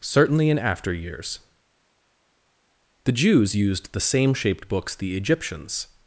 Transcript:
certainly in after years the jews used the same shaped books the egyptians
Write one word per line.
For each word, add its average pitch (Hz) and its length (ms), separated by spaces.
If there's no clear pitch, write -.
certainly 151 480
in 151 100
after 98 340
years 85 460
the - 80
jews 123 460
used 101 380
the 95 80
same 135 340
shaped - 340
books - 280
the 92 200
egyptians 98 720